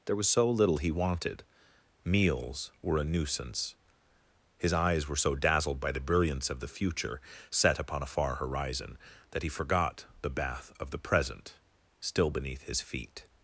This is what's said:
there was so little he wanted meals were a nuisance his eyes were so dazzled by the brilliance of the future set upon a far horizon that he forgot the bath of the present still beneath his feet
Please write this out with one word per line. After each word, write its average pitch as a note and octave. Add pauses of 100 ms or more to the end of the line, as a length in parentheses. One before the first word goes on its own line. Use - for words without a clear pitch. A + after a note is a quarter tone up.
there G#2
was G2+
so A#2+
little G#2
he D#2
wanted F2 (600)
meals D2 (100)
were E2
a D2
nuisance D2 (800)
his E2+
eyes E2
were D2
so C#2
dazzled D2+
by C#2+
the C2+
brilliance D2+
of C2
the -
future - (280)
set -
upon C#2+
a C2+
far C#2
horizon C2 (340)
that E2
he E2
forgot E2 (160)
the -
bath C2
of -
the -
present C2+ (400)
still E2
beneath C2+
his -
feet - (180)